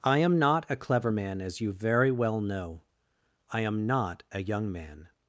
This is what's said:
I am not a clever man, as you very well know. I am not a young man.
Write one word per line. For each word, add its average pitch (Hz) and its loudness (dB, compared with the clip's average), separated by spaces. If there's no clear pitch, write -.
I 135 4
am 170 4
not 156 4
a 139 -2
clever 120 0
man, 98 -2
as 92 -6
you 104 -2
very 117 2
well 113 0
know. 92 -6
I 113 -2
am 107 0
not 110 -2
a 98 -4
young 104 -2
man. 78 -12